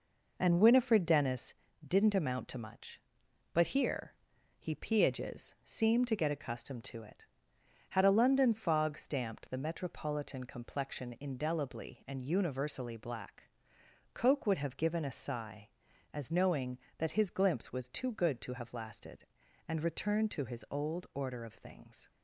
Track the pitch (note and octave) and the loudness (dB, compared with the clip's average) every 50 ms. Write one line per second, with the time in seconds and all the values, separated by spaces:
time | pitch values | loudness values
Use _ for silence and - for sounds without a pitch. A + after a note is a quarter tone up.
0 | _ _ _ _ _ _ _ _ - F3 E3+ F3 G3 A3+ A#3+ C4 A#3+ - A#3 G#3 | _ _ _ _ _ _ _ _ 4 4 6 8 8 8 8 6 6 6 4 4
1 | F3 - E3 D3 C#3+ C3 B2+ B2+ - - - _ _ _ _ _ - C3 F3 G3 | 6 4 4 4 4 2 0 0 -4 -6 -8 _ _ _ _ _ -6 0 2 4
2 | G3+ G#3+ G3+ F#3+ D#3 C3 B2+ B2+ - - - B2+ A2+ A2+ G#2 - - - - - | 4 4 2 2 0 0 -2 -2 -4 -6 -8 -8 -8 -10 -12 -14 -14 -14 -16 -16
3 | _ _ _ _ _ _ _ _ _ _ _ - - - - C4+ C4+ - - - | _ _ _ _ _ _ _ _ _ _ _ 2 2 4 2 0 0 2 -2 -4
4 | - - _ _ _ _ _ _ _ _ _ _ - - D3+ _ - - A3 A3 | -8 -12 _ _ _ _ _ _ _ _ _ _ -6 -6 -6 _ -2 0 4 4
5 | F3+ C3+ B2 - - - - - - - - _ _ - - - A3 A3 A3+ A#3+ | 4 4 2 0 -6 -6 -6 -8 -10 -12 -12 _ _ -8 -2 2 2 4 4 2
6 | B3+ - A3+ - D#3+ D3 D3 - - - A#2+ A#2+ - - C3 A#2 - - - A2+ | 2 0 0 0 0 -2 -2 -4 -4 -6 -6 -6 -4 -6 -8 -8 -8 -8 -8 -8
7 | A2 G2+ - - - _ _ _ _ _ _ _ _ _ _ _ _ _ - F#3+ | -10 -12 -16 -20 -20 _ _ _ _ _ _ _ _ _ _ _ _ _ 0 4
8 | F#3+ G3 G3 G#3+ A#3+ C4 C4+ C4 C4+ A#3+ G#3+ - - E3+ D#3 D#3 D#3 D#3 D3 - | 6 6 6 6 6 6 6 4 4 4 2 2 2 2 2 4 2 0 -2 -4
9 | - - D3 C3 B2 A2+ A2+ - - - - C3 C#3 D#3 E3 - F#3 E3+ - - | -4 -2 -2 -2 -2 -4 -6 -10 -8 -8 -6 -4 -4 -4 -4 -4 -6 -8 -8 -4
10 | - D3+ D3 D3 C#3+ - - C3 B2+ - - B2+ A#2+ - - C#3+ C3+ - - - | -4 -2 -2 -2 -4 -4 -6 -8 -8 -8 -10 -10 -12 -6 -4 -4 -4 -4 -6 -8
11 | B2+ A#2+ A#2+ - C#3+ C#3 C3+ B2 D3+ D#3 E3+ E3 C#3+ B2 - A2+ E2+ - B2 - | -8 -8 -8 -8 -6 -8 -4 -2 -2 -2 0 0 -2 -2 -4 -8 -8 -10 -12 -14
12 | _ - C3+ C3+ B2+ C3+ E3 G3 G3 D#3 B2+ C3 C#3+ D3+ - - B2+ A#2+ A#2 A2 | _ -8 -8 -6 -4 0 0 0 0 0 0 -2 -2 -2 -2 -4 -4 -6 -6 -8
13 | - A#2+ A#2+ A2 G2+ - _ - - _ _ _ _ _ _ _ - - _ _ | -6 -6 -6 -6 -8 -12 _ -20 -20 _ _ _ _ _ _ _ -20 -20 _ _
14 | _ _ _ - - B3 C#4+ C#4 - G#3 F#3+ C#3+ C#3+ C3+ - - D#3 D#3+ D#3+ E3+ | _ _ _ 2 2 2 2 4 2 0 0 0 0 -6 -2 0 0 0 0 0
15 | D#3 C#3 - - - - C3 A#2 A2+ G#2+ - G#2 G#2 _ _ _ _ _ _ _ | -2 -2 -2 -2 -2 -2 -2 -4 -6 -8 -12 -16 -18 _ _ _ _ _ _ _
16 | _ _ - D3+ C3+ - D#3+ F3 F#3 F#3+ E3+ C#3 B2+ B2+ B2+ - _ _ _ - | _ _ -6 -6 -4 0 2 2 2 2 2 0 -2 -4 -6 -8 _ _ _ -4
17 | E3 D#3 - G#3+ G#3+ F3 _ - G3 F#3+ D#3 A3+ - - - B2+ B2 - - - | -4 0 2 0 0 0 _ 2 2 2 2 0 -4 -6 -4 -6 -6 -4 -6 -4
18 | - B3+ A3 - F3+ D#3+ C3+ - - - B2+ B2+ A#2+ - - A#2+ A2+ A2 - - | -4 -4 -2 0 0 0 0 -2 -6 -8 -6 -6 -8 -8 -6 -6 -6 -6 -8 -10
19 | - - - - - _ _ _ _ _ _ _ _ - D#3+ D#3 D3+ E3+ D#3+ - | -10 -10 -14 -14 -18 _ _ _ _ _ _ _ _ -4 -2 0 0 0 -2 0
20 | - G#3 G#3 G#3+ A3 G#3+ - - C3 G#2+ A#2+ A#2 - _ - C#3+ D3 D3+ D#3+ F3+ | -2 0 2 2 0 0 0 -4 -4 -4 -4 -8 -6 _ -4 -2 -2 -2 -2 -4
21 | - - _ C#3+ C#3 C3 B2 A#2+ A#2 A2+ - - - A#2+ A#2+ A#2 A#2 A#2+ - - | -6 -6 _ -4 -4 -4 -4 -6 -8 -10 -12 -14 -16 -16 -16 -16 -18 -16 -14 -14
22 | - _ _ _ | -14 _ _ _